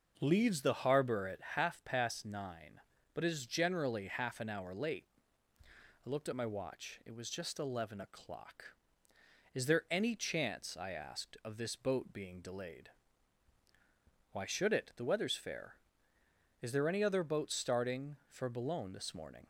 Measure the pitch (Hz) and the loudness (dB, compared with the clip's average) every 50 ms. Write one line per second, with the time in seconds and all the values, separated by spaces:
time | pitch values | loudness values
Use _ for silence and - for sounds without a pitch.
0 | _ _ _ - 143 139 170 208 233 240 190 139 - 139 117 - - 131 135 139 | _ _ _ 0 4 6 6 6 6 4 2 4 2 2 2 4 6 8 8 8
1 | 135 120 117 101 95 95 92 - - - - 143 156 175 - - _ - - 127 | 8 6 2 2 0 -2 -6 -6 -8 -4 0 0 0 0 0 -6 _ -2 2 2
2 | 120 113 - - - 107 101 101 101 92 85 82 78 73 50 - - _ _ _ | 2 2 0 -4 -6 -4 -4 -4 -4 -6 -8 -12 -14 -18 -18 -20 -20 _ _ _
3 | _ _ _ 151 156 170 165 151 123 117 - 165 165 180 185 170 147 131 113 107 | _ _ _ 0 0 0 0 0 -4 -4 2 2 4 4 4 2 2 2 0 0
4 | 98 92 - - 123 120 - - 117 107 107 101 92 90 92 98 139 160 139 87 | -2 -4 -2 -2 -2 -2 -2 -4 -4 -2 -2 -4 -4 -4 -4 -2 -2 -2 -2 -4
5 | - _ _ _ _ _ _ _ _ _ _ _ - - - - - - - _ | -8 _ _ _ _ _ _ _ _ _ _ _ -20 -20 -20 -20 -20 -20 -20 _
6 | _ 120 135 147 - - 135 127 120 113 104 101 92 76 - - - - - - | _ -4 -4 -4 -4 -4 -4 -2 -2 -2 -2 -2 -4 -6 -8 -10 -12 -12 -12 -14
7 | - - 113 117 117 - - - 170 - - - 151 139 123 120 113 104 110 98 | -14 -12 -10 -8 -6 -6 -6 -4 -4 -6 -4 -4 -2 -2 0 0 -2 -2 -4 -10
8 | 110 - - - - - - 50 - - - - - - - _ _ _ _ _ | -10 -10 -12 -18 -10 -10 -10 -10 -10 -14 -18 -16 -18 -18 -20 _ _ _ _ _
9 | _ _ _ - - - - - _ - _ 135 127 139 160 165 - _ 165 185 | _ _ _ -20 -20 -20 -20 -20 _ -6 _ -2 4 4 4 4 4 _ 2 2
10 | 214 240 226 - - - - 165 147 110 87 - - - - 80 90 98 87 76 | 4 2 2 0 -2 0 2 2 2 2 0 -4 -8 -8 -6 -6 -6 -4 -4 -6
11 | 73 65 62 - - _ - - - 110 107 110 117 107 - - - 131 131 127 | -6 -6 -8 -10 -10 _ -14 -10 -10 -8 -6 -4 -4 -4 -4 0 2 2 2 2
12 | - - - 104 98 92 90 90 87 92 92 98 95 85 76 65 - - - _ | 0 -4 -8 -10 -8 -8 -10 -10 -10 -8 -6 -6 -6 -8 -10 -12 -18 -20 -20 _
13 | _ _ _ _ _ _ _ _ _ _ _ _ _ _ _ _ _ _ _ _ | _ _ _ _ _ _ _ _ _ _ _ _ _ _ _ _ _ _ _ _
14 | _ - _ _ _ _ - 104 95 - - - 175 214 208 139 - - - - | _ -20 _ _ _ _ -6 -4 -2 -2 0 2 2 4 4 2 0 -2 -8 -4
15 | 123 135 185 220 190 139 - - - - 71 55 50 50 - _ _ _ _ _ | 0 0 2 2 2 -2 -2 -4 -4 -6 -8 -8 -8 -12 -16 _ _ _ _ _
16 | _ _ _ _ _ _ _ _ _ _ _ _ - 120 127 139 143 160 185 202 | _ _ _ _ _ _ _ _ _ _ _ _ -6 0 0 2 2 2 2 4
17 | 208 208 190 190 170 143 156 151 147 - - - - - 123 120 123 123 127 131 | 2 4 4 2 2 2 2 0 0 0 -2 -2 2 4 4 4 4 2 0 -2
18 | 139 143 147 - _ _ - - 131 123 117 123 123 139 175 165 107 92 95 98 | -4 -8 -10 -12 _ _ -6 -4 -4 -2 -2 -2 -2 -2 -2 -2 -4 -6 -6 -6
19 | - - - 90 78 71 60 58 - | -6 -6 -6 -6 -8 -8 -12 -14 -16